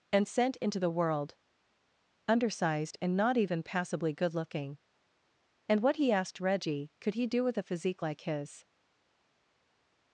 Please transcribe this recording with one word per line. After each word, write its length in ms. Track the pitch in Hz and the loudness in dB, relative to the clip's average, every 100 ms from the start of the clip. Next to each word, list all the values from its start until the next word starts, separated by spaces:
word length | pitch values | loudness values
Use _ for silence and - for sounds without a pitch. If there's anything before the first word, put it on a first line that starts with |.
| _ | _
And 160 | 202 202 | 2 2
sent 280 | - 254 - | 2 0 0
into 220 | 196 202 | -2 0
the 100 | 175 | 0
world 460 | 165 165 151 147 - _ _ _ _ _ _ _ _ - | 2 0 0 -4 -10 _ _ _ _ _ _ _ _ 0
undersized 720 | 226 233 - 170 151 156 - | 2 2 0 0 0 -4 -4
and 160 | 180 185 | 0 2
not 200 | 226 247 | 2 2
even 260 | 190 170 | 2 -2
passably 500 | - 185 175 165 160 | -2 -4 -2 -2 -2
good 220 | 147 175 | 0 -2
looking. 420 | 165 160 160 139 143 _ _ _ _ _ _ _ _ - | -2 -4 -6 -6 -10 _ _ _ _ _ _ _ _ 0
And 120 | 214 | 2
what 160 | 247 302 | 2 2
he 140 | 269 | 2
asked 300 | 196 185 - | 2 0 -2
Reggie 520 | 185 196 165 147 147 _ | 0 0 0 -4 -6 _
could 160 | 220 | -4
he 120 | 220 247 | -2 0
do 180 | 240 | 2
with 120 | 254 233 | 0 -2
a 60 | |
physique 400 | - 175 190 185 | -4 -2 -2 -2
like 220 | 160 - | -4 -4
his 420 | - 147 143 - _ _ _ _ _ _ _ _ _ _ _ _ _ _ _ | -4 -4 -6 -14 _ _ _ _ _ _ _ _ _ _ _ _ _ _ _